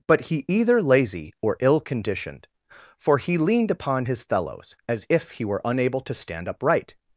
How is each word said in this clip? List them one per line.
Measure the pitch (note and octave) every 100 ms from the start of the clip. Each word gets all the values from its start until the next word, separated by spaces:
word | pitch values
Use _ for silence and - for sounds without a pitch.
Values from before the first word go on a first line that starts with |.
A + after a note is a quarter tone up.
| -
But | D#3+
he | - D#3+ -
either | G3+ A#3 A#3+
lazy | D3+ C3 A#2 F2+ D#2 _
or | G#2+ -
ill | B2+ D3+
conditioned, | - B2 G#2 F#2+ - C#2+ - _ _ - - _
for | - C#3+
he | - F3
leaned | D#3 A#3+ A3
upon | F#3+ - C3
his | B2 A#2+
fellows | - G2+ D#2 G1+ - - -
as | A#2 -
if | D#3+ -
he | - G#2+
were | G2
unable | A#2 C3 B2+ C3
to | -
stand | A#2+ - E2 F2
upright. | - C3+ D3 - - _